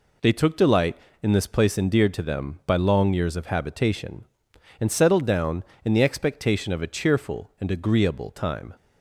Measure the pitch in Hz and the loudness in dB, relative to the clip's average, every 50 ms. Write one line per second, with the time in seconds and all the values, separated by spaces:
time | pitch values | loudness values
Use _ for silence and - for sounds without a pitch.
0 | _ _ _ _ - 113 110 - 151 160 156 - 196 147 113 92 85 85 - - | _ _ _ _ 0 0 2 2 0 -2 2 2 4 4 4 4 2 0 -4 -8
1 | - _ _ _ - 104 104 98 - - - - 110 101 - - 95 95 101 113 | -20 _ _ _ 0 2 2 2 0 0 0 2 2 2 2 0 -2 2 4 4
2 | 107 101 87 - 85 78 73 67 67 71 78 - _ - 92 90 90 98 101 98 | 2 2 0 -4 -6 -4 -4 -6 -6 -8 -12 -8 _ 0 0 2 2 2 2 4
3 | 98 98 95 90 87 85 80 87 82 - 95 85 73 - - - 127 113 101 - | 2 2 2 0 -2 -2 -4 -6 -6 -4 -4 -4 -4 -6 -4 -2 -2 -2 -2 -4
4 | - - - - - _ _ _ _ _ _ - _ _ - _ 113 107 - - | -8 -14 -14 -16 -20 _ _ _ _ _ _ -20 _ _ -8 _ -4 -4 2 4
5 | 160 170 196 185 139 113 104 87 82 80 82 87 - _ - _ _ 110 110 110 | 4 4 4 2 2 0 0 0 0 -2 -2 -4 -8 _ -20 _ _ 0 2 2
6 | 127 139 - - - 147 - _ - 117 104 98 - 107 90 80 80 82 - - | 2 2 0 -4 -6 -6 -6 _ -2 -2 -2 0 -2 -4 -4 -4 -4 -8 -8 -2
7 | - 160 147 131 - - 73 55 - _ _ _ 101 92 95 85 87 107 110 113 | 0 0 0 0 -2 -8 -10 -10 -10 _ _ _ -6 -6 -6 -4 0 2 2 4
8 | 101 87 76 - 57 52 _ - 107 87 69 50 50 57 - _ _ _ _ _ | 2 2 0 -4 -12 -14 _ -6 -6 -6 -6 -6 -10 -16 -18 _ _ _ _ _